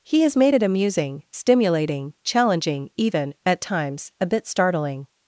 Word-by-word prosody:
He 310 Hz, +1 st, +2 dB
has 305 Hz, -3 st, +3 dB
made 270 Hz, +1 st, +5 dB
it 260 Hz, -5 st, +4 dB
amusing, 190 Hz, -8 st, -1 dB
stimulating, 155 Hz, -, +1 dB
challenging, 170 Hz, -, +1 dB
even, 155 Hz, -11 st, -2 dB
at 180 Hz, -1 st, +2 dB
times, 150 Hz, -6 st, -4 dB
a 190 Hz, -, +1 dB
bit 225 Hz, +4 st, -2 dB
startling. 150 Hz, -7 st, -1 dB
180 Hz, 150 wpm, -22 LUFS, 145-225 Hz, -, made